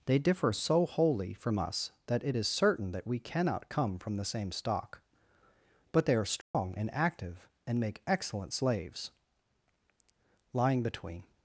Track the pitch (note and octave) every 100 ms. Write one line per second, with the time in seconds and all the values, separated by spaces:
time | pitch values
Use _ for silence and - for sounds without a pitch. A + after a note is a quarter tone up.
0 | - C3+ C#3+ F#3 C3 G#2+ - E3 F3 -
1 | D#3+ A2+ F#2+ G2+ A#2+ G2+ E2 - - _
2 | - A#2+ C#3+ A#2+ G#2 - G3+ - F#2+ F#2
3 | A2 B2 - E3 F3 G2 - - A#2 F2+
4 | - G2+ G2+ A2+ G2 - - G#2 - -
5 | _ _ _ _ _ _ _ _ _ D#3+
6 | D#3 A#2 G2+ - - B2+ F#2+ F#2 G#2+ -
7 | E3 - F#2 F2 - _ - A#2+ A2 -
8 | - F#3 - G#2+ F#2 - B2+ G#2+ E2 -
9 | - _ _ _ _ _ _ _ _ _
10 | _ _ _ _ _ B2 B2+ C3 A2+ -
11 | F#2+ F2 - _